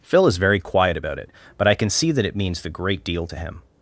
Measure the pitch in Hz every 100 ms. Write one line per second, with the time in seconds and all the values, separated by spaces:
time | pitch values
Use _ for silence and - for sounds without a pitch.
0 | _ 180 185 87 95 101 - 98 92 80
1 | 78 67 - - - - 101 107 107 -
2 | 165 143 98 101 95 87 85 80 92 95
3 | - 85 85 73 82 - _ _